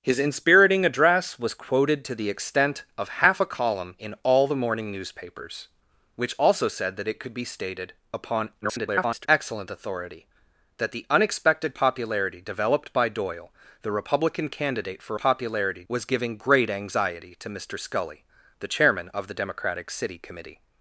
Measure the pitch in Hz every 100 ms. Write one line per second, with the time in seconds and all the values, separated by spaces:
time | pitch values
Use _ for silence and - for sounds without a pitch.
0 | - 127 147 135 - 185 196 190 180 123
1 | 160 180 - - 117 - - 131 143 147
2 | 131 113 104 98 - 143 139 139 - -
3 | 104 - 175 190 185 - 120 98 90 92
4 | 107 - 131 131 139 139 117 113 107 98
5 | 92 - 87 - - - - _ _ _
6 | _ - 120 - 160 202 113 - 95 98
7 | 104 107 131 120 120 - 95 90 92 -
8 | _ - - 113 107 _ 107 120 107 101
9 | 117 113 - 156 - 110 92 101 107 92
10 | 87 82 _ _ _ _ _ - 113 117
11 | - 151 214 - 160 156 156 - 131 127
12 | 113 107 95 90 95 95 107 143 - 127
13 | 117 107 95 85 85 _ - _ 110 104
14 | - 143 160 - 151 - 143 117 95 95
15 | - 107 135 127 117 110 98 90 90 120
16 | - 127 120 107 131 139 110 101 101 113
17 | 98 85 87 87 110 101 - 98 - 107
18 | 85 73 _ _ _ _ 101 - 147 95
19 | 87 101 95 95 98 - 98 87 87 -
20 | 113 87 - 87 78 80 _ _